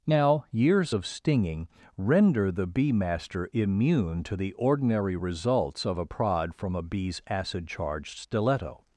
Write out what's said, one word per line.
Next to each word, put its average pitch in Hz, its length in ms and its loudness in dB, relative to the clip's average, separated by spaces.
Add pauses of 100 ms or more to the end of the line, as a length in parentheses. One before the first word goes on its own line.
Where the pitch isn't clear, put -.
Now, 147 440 4
years 151 440 4
of 98 120 0
stinging 85 600 0 (300)
render 117 560 4
the 92 140 -2
bee 131 260 0
master 90 600 -2
immune 101 720 2
to 98 120 -6
the 95 160 -4
ordinary 117 640 0
results 87 720 -2
of 92 120 -2
a 85 80 -4
prod 82 520 -2
from 92 200 -4
a 85 80 -4
bee's 92 440 -4
acid 95 400 -6
charged 76 500 -6
stiletto. 113 680 -4 (120)